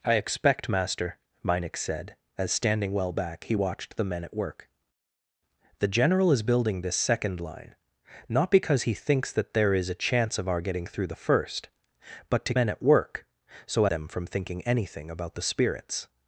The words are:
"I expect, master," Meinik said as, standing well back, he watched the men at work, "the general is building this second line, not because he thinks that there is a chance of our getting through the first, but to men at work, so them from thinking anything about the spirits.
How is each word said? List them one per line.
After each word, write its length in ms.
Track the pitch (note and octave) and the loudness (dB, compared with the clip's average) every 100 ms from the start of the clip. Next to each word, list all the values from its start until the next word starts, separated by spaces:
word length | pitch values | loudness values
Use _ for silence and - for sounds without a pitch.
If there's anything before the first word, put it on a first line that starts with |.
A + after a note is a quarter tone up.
"I 120 | - | 2
expect, 520 | A2+ - - C#3+ C3+ - | 2 0 2 2 2 0
master," 520 | F#2+ F#2 - F2+ - _ _ | 0 0 -2 -4 -6 _ _
Meinik 340 | F2 F2+ E2+ - | 0 0 -2 -6
said 380 | - D#2+ F#2 - _ | -4 -4 -6 -16 _
as, 160 | - F#2 | -6 -2
standing 400 | - A2 G#2+ G2 | 0 0 0 0
well 200 | G2 F#2 | 0 -2
back, 320 | F2 E2+ E2 | -2 -4 -8
he 120 | - | -2
watched 440 | G#2+ F#2+ - - - | 0 0 -2 -8 -4
the 60 | G2 | -2
men 180 | F2 | -4
at 120 | E2+ G#2+ | -6 -6
work, 340 | F2+ - - _ _ _ _ _ _ _ _ _ _ _ | -6 -8 -20 _ _ _ _ _ _ _ _ _ _ _
"the 80 | G2+ | 0
general 440 | G2 C#3 F#3+ F#3+ | 2 4 4 4
is 100 | C3 | 4
building 380 | G#2+ A#2+ A2+ F#2+ | 4 2 2 -2
this 160 | F2 - | -2 -2
second 460 | - A#2 G2+ F2+ | 0 0 0 -4
line, 340 | E2 - - - _ _ _ - - | -8 -10 -16 -20 _ _ _ -20 -2
not 200 | A#2 F3+ | 0 4
because 340 | F#3+ - C3+ | 4 4 0
he 100 | - | 2
thinks 360 | G2+ - C#3 - | -2 0 0 2
that 180 | - G2+ | -2 0
there 220 | A2+ G#2 | 2 4
is 160 | F#2+ F2+ | 2 0
a 140 | F2+ | -4
chance 340 | - B2 A2+ - | 0 0 0 -2
of 100 | F#2 | -2
our 140 | F2 | -2
getting 240 | F#2 F2 F2 | -2 -4 -6
through 220 | - F2+ | -4 -4
the 80 | - | -4
first, 520 | - B2+ C#2+ - - _ _ _ - - - | 0 0 0 -10 -12 _ _ _ -20 -20 -2
but 160 | A#2 - | -2 0
to 80 | |
men 160 | B2 A2+ | 0 0
at 140 | - | 2
work, 420 | B2+ C#3 - - _ _ _ - - | 6 6 4 -14 _ _ _ -20 -4
so 200 | - G#2 | 2 2
them 200 | D#2+ D#2 | 2 -4
from 200 | F2+ F2 | -6 -4
thinking 340 | - F2+ F2+ | -6 -4 -6
anything 480 | A#2+ B2 G2 D#2+ D#2 | 0 0 -2 -8 -10
about 240 | E2 E2+ | -8 -8
the 80 | - | -6
spirits. 640 | - - A#2 D#2 - - - _ | -4 0 0 0 -8 -10 -10 _